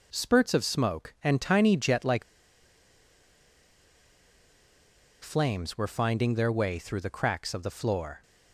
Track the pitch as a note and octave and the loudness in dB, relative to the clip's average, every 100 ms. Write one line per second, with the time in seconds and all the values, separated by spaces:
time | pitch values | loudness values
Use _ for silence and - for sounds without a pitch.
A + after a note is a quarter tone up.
0 | _ - - A#3+ A#3+ C#3+ - - A#2 E2 | _ -10 4 4 4 0 0 0 -2 -2
1 | - _ D3 C#3 - F#3+ G#3+ F3 B2+ A#2+ | -10 _ 0 0 2 4 6 4 2 0
2 | C3 A#2+ - _ _ _ _ _ _ _ | 0 -2 -4 _ _ _ _ _ _ _
3 | _ _ _ _ _ _ _ _ _ _ | _ _ _ _ _ _ _ _ _ _
4 | _ _ _ _ _ _ _ _ _ _ | _ _ _ _ _ _ _ _ _ _
5 | _ _ - D3+ D3 G2 E2 - G#2 - | _ _ -4 0 0 -2 -6 -6 -6 -2
6 | A2+ A2+ A#2+ A2+ A2+ A2+ G2 F2 - G#2 | 0 2 2 2 0 2 0 -2 -6 -6
7 | F2 - B2+ F#2+ - G2 F#2 - A2+ F#2+ | -6 -2 -2 -2 -6 -6 -8 -4 -2 -2
8 | D#2 D2 _ _ _ | -4 -14 _ _ _